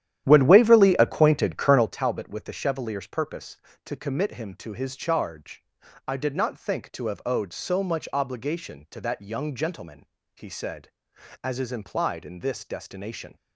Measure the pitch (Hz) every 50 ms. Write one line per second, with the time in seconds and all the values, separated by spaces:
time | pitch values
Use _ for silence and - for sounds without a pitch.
0 | _ _ _ _ _ 135 151 143 131 131 180 226 240 214 233 220 202 196 180 -
1 | 120 - - - 156 151 151 - - 92 80 - - - 139 131 117 104 - -
2 | 135 123 104 - - - - 107 _ - 101 - - 147 131 135 123 113 107 98
3 | - - - 160 156 - - 78 - - - _ _ _ - _ _ - 147 -
4 | - 147 131 147 196 - - 104 113 101 92 - - 113 101 107 131 131 - -
5 | - - 165 151 110 85 82 78 76 - - _ _ _ _ _ _ - - -
6 | _ - 135 135 135 147 135 165 208 247 - - _ - 190 127 - - - -
7 | 123 110 101 - - 120 127 117 104 87 - - - - 180 196 196 180 170 160
8 | - - - 143 139 123 127 117 117 143 165 170 - - 80 71 73 _ - 113
9 | 95 117 127 - 101 98 107 120 147 156 135 113 147 170 175 - 92 80 71 73
10 | - _ _ _ _ _ _ _ 113 98 - - - 98 82 76 73 _ _ _
11 | _ _ _ _ - - - _ - 131 127 123 131 113 127 113 101 - - 165
12 | 170 135 90 82 - 82 90 90 98 135 127 - - _ 98 87 - - - 95
13 | 98 110 113 - - - - _ _ _ _